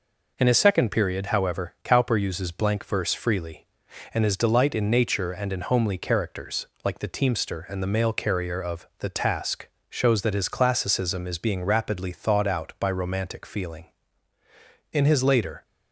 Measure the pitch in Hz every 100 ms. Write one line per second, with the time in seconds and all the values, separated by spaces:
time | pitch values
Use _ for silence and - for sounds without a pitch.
0 | _ _ _ _ 123 120 202 185 117 113
1 | 98 92 98 107 92 85 87 _ - 123
2 | 120 110 98 90 90 - 107 104 - 101
3 | 87 - 123 101 82 80 _ _ _ -
4 | - 117 107 92 113 120 139 113 104 120
5 | 123 - 90 90 98 95 - 123 110 92
6 | - 113 85 - - - - _ 98 -
7 | 104 - 135 117 - - - 98 95 110
8 | 113 - 107 90 87 90 87 85 - _
9 | 98 - 113 82 - - - _ _ -
10 | 120 110 110 101 - - 127 123 - -
11 | 90 92 90 87 113 95 90 107 - 98
12 | 92 - - 104 101 87 80 - 98 92
13 | 90 95 92 - - 104 90 80 85 _
14 | _ _ _ _ _ - - _ _ 147
15 | 143 147 131 135 90 76 _ _ _